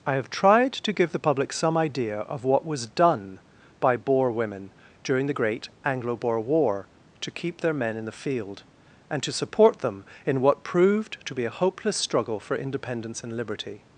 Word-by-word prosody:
I 140 - +1
have 135 -5 -3
tried 220 +7 +6
to 215 - -2
give 180 -3 +2
the - - -3
public 140 -3 +1
some 165 -1 +1
idea 130 -10 -1
of 110 - -8
what 135 +4 +3
was 150 -7 -4
done 110 - +2 0.4
by 125 -2 +4
Boer 130 -1 +2
women, 105 -4 -5 0.3
during 135 0 +1
the 145 - -1
great 110 -4 -2 0.2
Anglo 125 -4 -1
Boer 115 +1 -1
war, 120 -7 +1 0.3
to - - -5
keep 170 0 -7
their 165 -2 +1
men 115 -6 -2
in 110 - -8
the 110 - -8
field 110 -8 -6 0.5
and - - -3
to - - -2
support 220 +1 +4
them 100 -3 -4 0.2
in 135 -3 +1
what 140 +2 +4
proved 200 +5 +3
to 140 - -7
be 125 -2 -2
a 115 - -3
hopeless 190 - -1
struggle 110 -4 0
for - - -4
independence 125 -4 -6
and 115 -2 -9
liberty. 110 -3 -7
130 Hz, 195 wpm, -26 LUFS, 115-160 Hz, 0.5 s, tried